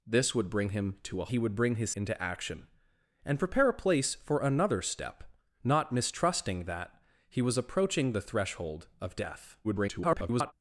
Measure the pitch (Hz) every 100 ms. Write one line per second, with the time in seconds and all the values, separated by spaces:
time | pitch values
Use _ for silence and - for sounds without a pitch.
0 | - 117 131 123 92 104 101 104 98 95
1 | - 92 82 123 113 101 120 113 107 101
2 | 101 - 90 90 - 82 - _ _ _
3 | _ _ - 143 180 254 277 233 196 156
4 | 131 - - 147 139 139 196 104 - -
5 | 65 - - - _ _ 120 151 139 123
6 | - - 170 180 - 92 87 85 87 -
7 | _ _ _ - 123 120 123 185 190 175
8 | 135 107 - 113 95 - 82 78 - _
9 | 92 - 98 - - - 107 101 101 -
10 | 123 160 87 120 135 -